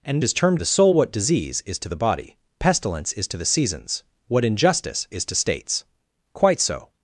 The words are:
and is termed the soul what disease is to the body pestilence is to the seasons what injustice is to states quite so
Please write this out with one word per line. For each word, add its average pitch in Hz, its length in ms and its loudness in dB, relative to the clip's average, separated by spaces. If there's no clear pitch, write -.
and 139 200 -2
is 120 120 0
termed 175 260 2
the - 80 -4
soul 196 280 6
what 156 180 2
disease 104 540 -2
is 95 140 -8
to 98 100 -10
the 82 60 -4
body 82 420 -2
pestilence 92 540 0
is - 160 -6
to - 80 -8
the 85 80 -8
seasons 80 580 -2
what 120 180 2
injustice 110 640 0
is - 160 -8
to 90 100 -8
states - 500 -4
quite 196 260 2
so - 300 -6